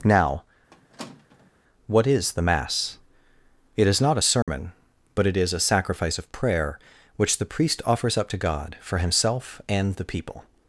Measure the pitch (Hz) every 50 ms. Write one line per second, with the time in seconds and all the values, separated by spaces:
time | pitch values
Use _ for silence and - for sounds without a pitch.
0 | - 104 104 95 82 69 69 78 - _ _ _ _ _ - _ _ _ _ -
1 | - - - - _ _ _ _ _ _ _ _ _ _ _ _ _ - 104 110
2 | 113 135 139 110 85 - - - 85 87 85 76 64 - - - - - - -
3 | _ _ _ _ _ _ _ _ _ _ _ _ _ _ _ - 104 98 98 -
4 | 131 147 151 110 - - - 101 95 - 71 67 80 87 - _ _ _ _ _
5 | _ _ _ 107 98 98 92 98 90 87 90 82 - - 110 95 92 - 87 -
6 | 87 82 - - - _ - - - 123 92 82 76 73 71 - - - - -
7 | _ _ _ - 139 - - - 107 - - - 160 156 - - - 120 117 -
8 | - 117 - 113 101 - - 92 - 87 78 73 71 - - - - - 98 87
9 | 87 87 - - - 110 117 127 - - - - - - 104 98 98 98 95 -
10 | 92 - - 85 - - - - - _ _ _ _